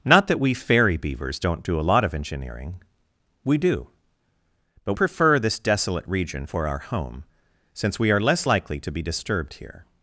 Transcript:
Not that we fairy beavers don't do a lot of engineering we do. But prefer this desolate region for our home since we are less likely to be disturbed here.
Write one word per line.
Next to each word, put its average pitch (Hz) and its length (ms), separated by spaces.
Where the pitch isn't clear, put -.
Not 190 240
that 175 120
we 135 140
fairy 117 440
beavers 67 420
don't 85 240
do 85 160
a - 20
lot 98 220
of 85 100
engineering 71 680
we 143 140
do. 147 300
But 104 80
prefer 156 460
this 110 200
desolate 98 500
region 78 380
for 78 200
our 71 120
home 67 460
since - 240
we 113 120
are 104 100
less 143 280
likely 95 340
to 78 120
be 80 100
disturbed 82 520
here. - 320